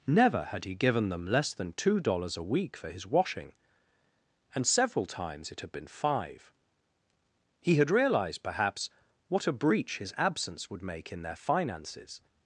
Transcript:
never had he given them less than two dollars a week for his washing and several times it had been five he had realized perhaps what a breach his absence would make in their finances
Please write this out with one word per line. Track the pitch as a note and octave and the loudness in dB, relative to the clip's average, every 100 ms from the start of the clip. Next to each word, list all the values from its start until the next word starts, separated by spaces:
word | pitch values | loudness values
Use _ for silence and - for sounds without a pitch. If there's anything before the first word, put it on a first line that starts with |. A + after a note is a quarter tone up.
| - | 4
never | F3 B3 G#2 | 6 6 4
had | D2+ G2 | -2 -6
he | F#2+ | -6
given | F#2+ B2+ A#2 G2+ | 2 2 4 2
them | F2 F2 | 0 2
less | B2+ D3+ | 0 0
than | - F2+ | -6 -6
two | - G3 G#3 | 0 2 2
dollars | C3+ F2+ F2 | 2 0 -2
a | F2 | -6
week | E2+ D3 F#3 | -2 -2 -2
for | - D#2+ | -8 -12
his | F#2 | -10
washing | F#2+ D3+ F#3 - C#2+ _ _ _ _ _ _ _ _ _ _ | 0 2 2 -6 -10 _ _ _ _ _ _ _ _ _ _
and | F#3+ | -2
several | - - B3+ C#3 | 2 4 4 2
times | F#2+ - E2+ D2+ D#2 | -2 -4 -6 -8 -12
it | - | -12
had | E2 | -10
been | C#2+ D2+ | -10 -12
five | - D3+ C3+ D#2+ - - _ _ _ _ _ _ _ _ _ _ _ | -2 0 0 -2 -12 -20 _ _ _ _ _ _ _ _ _ _ _
he | E3+ | 4
had | D3+ C#3+ | 6 6
realized | G#3+ C4+ C#3+ F2+ - | 4 4 2 0 -4
perhaps | F#2+ G2+ G2+ - - _ _ _ _ | -6 0 0 0 -10 _ _ _ _
what | F#3+ - | 0 0
a | |
breach | B2+ D3+ G#3+ - - | 2 2 2 0 -6
his | F#2+ - | -8 -2
absence | F3 E3+ - E2 - | -2 -2 -8 -10 -10
would | G2 | -8
make | F#2 E2 - | -6 -8 -8
in | F2 | -8
their | E2 | -8
finances | D#2+ - E3 D3+ E2 D#2 - - - _ _ | -6 0 0 0 -6 -10 -14 -16 -20 _ _